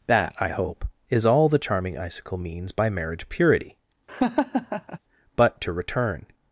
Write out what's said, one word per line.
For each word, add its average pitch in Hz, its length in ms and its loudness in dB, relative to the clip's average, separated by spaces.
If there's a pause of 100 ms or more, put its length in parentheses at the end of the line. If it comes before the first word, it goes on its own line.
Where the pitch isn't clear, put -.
That, 107 320 2
I 95 100 -2
hope, 90 360 -4 (260)
is 113 160 2
all 147 200 6
the 151 120 4
charming 92 360 -2
icicle 87 440 -8
means 87 340 -8
by 110 160 0
marriage 85 400 -6
purity, - 480 2 (1600)
but - 280 4
to 90 100 -4
return. 92 540 -4 (240)